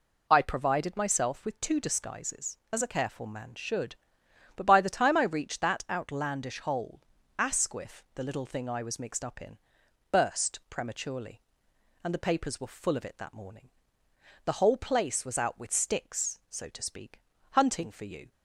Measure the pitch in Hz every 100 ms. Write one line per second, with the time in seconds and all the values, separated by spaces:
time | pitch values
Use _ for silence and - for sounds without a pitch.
0 | _ _ _ 151 - 135 139 139 175 208
1 | 202 - 123 139 220 - - 311 - -
2 | - - - - - - _ 226 240 156
3 | 117 - 110 107 117 117 - 214 127 -
4 | _ _ _ _ - - 185 196 190 -
5 | 269 320 226 160 - - 170 185 - 180
6 | - 143 147 139 127 - - 131 110 -
7 | _ _ _ - 254 - - 104 - -
8 | _ - 131 139 127 139 123 120 117 -
9 | 120 - 127 - 98 107 _ _ _ _
10 | _ 190 120 - - - _ - 117 -
11 | 147 131 107 110 _ _ _ _ _ _
12 | 175 175 - 165 151 - 131 - - 139
13 | - - - 107 95 107 - _ _ _
14 | _ _ - - - - 202 254 - 240
15 | 156 - 131 123 120 - 117 - - 208
16 | _ - - - _ - 85 - - 101
17 | 98 - _ _ _ - 269 - 110 -
18 | 104 85 73 _